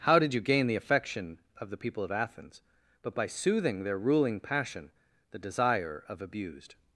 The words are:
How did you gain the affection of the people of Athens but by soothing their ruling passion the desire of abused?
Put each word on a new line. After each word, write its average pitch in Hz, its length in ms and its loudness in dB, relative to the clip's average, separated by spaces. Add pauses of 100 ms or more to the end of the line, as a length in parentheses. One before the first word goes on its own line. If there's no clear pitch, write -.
How 160 160 6
did 156 160 4
you 120 80 0
gain 139 240 4
the 117 100 2
affection 101 640 -2 (180)
of 107 120 -10
the 98 80 -8
people 110 260 -6
of 90 80 -4
Athens - 520 -6 (400)
but 120 100 -6
by 113 140 -2
soothing 165 560 0
their 98 160 -2
ruling 123 400 2
passion 120 500 -4 (400)
the - 80 -14
desire 95 720 0
of 98 140 -8
abused? 90 500 -8 (220)